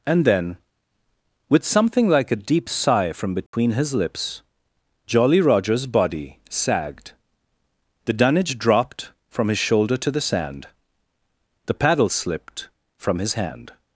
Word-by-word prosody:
And 165 Hz, +2 st, +2 dB
then, 90 Hz, -1 st, +2 dB, 0.9 s
with 150 Hz, +2 st, +4 dB
something 220 Hz, +6 st, +3 dB
like 140 Hz, -7 st, +3 dB
a 115 Hz, -3 st, -1 dB
deep 155 Hz, +11 st, 0 dB
sigh -, -, +1 dB
from 95 Hz, -2 st, -5 dB
between 115 Hz, +5 st, -1 dB
his 140 Hz, +4 st, -2 dB
lips, 125 Hz, -, -3 dB, 0.6 s
Jolly 125 Hz, +10 st, +4 dB
Roger's 115 Hz, -, +2 dB
body 80 Hz, -, -2 dB
sagged. -, -, -3 dB, 0.9 s
The 115 Hz, -, 0 dB
dunnage 130 Hz, -, +2 dB
dropped 115 Hz, +1 st, 0 dB, 0.2 s
from 110 Hz, -3 st, -2 dB
his 105 Hz, -3 st, 0 dB
shoulder 110 Hz, +5 st, +2 dB
to 145 Hz, +3 st, -2 dB
the 150 Hz, +1 st, -3 dB
sand. 70 Hz, -, -4 dB, 1.0 s
The -, -, -2 dB
paddle -, -, +3 dB
slipped -, -, -5 dB, 0.3 s
from 85 Hz, -, -3 dB
his 105 Hz, +4 st, -2 dB
hand. 80 Hz, -, -7 dB
120 Hz, 135 wpm, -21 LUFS, 100-150 Hz, 1.0 s, with